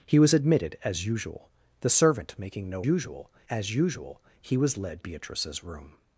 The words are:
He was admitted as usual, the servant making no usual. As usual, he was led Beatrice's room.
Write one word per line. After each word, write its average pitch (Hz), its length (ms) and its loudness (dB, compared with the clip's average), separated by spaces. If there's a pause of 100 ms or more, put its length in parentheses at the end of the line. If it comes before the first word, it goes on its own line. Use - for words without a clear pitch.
He 151 140 6
was 151 140 8
admitted 139 500 2
as 90 220 -4
usual, 107 440 -6 (320)
the - 80 0
servant 151 480 4
making 98 320 -8
no 92 140 -6
usual. 135 460 -2 (180)
As 107 260 -4
usual, 117 460 -2 (200)
he - 160 -2
was 135 220 0
led 87 260 -8
Beatrice's - 680 -10
room. 80 300 -14 (240)